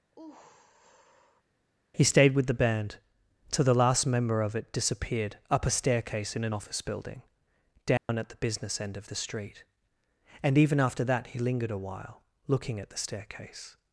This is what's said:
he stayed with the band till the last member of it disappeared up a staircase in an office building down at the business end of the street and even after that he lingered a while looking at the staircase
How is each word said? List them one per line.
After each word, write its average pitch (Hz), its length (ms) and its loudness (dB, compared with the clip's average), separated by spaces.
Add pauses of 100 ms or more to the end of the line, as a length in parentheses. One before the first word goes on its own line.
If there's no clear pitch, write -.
(2000)
he 147 80 4
stayed 139 320 8
with 135 120 2
the 127 140 0
band 110 360 0 (540)
till 143 140 2
the 123 100 6
last 123 320 4
member 120 340 2
of 107 140 -2
it - 180 -6
disappeared - 640 -2 (140)
up 139 120 2
a 127 80 2
staircase 117 640 -2
in 113 80 -2
an 110 120 -2
office - 280 -6
building 104 420 -8 (600)
down 120 320 0
at 110 120 -4
the - 80 -18
business - 440 -4
end 101 160 -8
of 98 120 -14
the 104 80 -12
street - 500 -10 (760)
and 139 160 4
even 151 200 6
after 131 240 0
that 120 260 -2
he 120 100 -8
lingered 120 320 -2
a 101 80 -4
while 95 420 -12 (260)
looking 127 320 -2
at 95 120 -12
the - 60 -12
staircase - 840 -12 (140)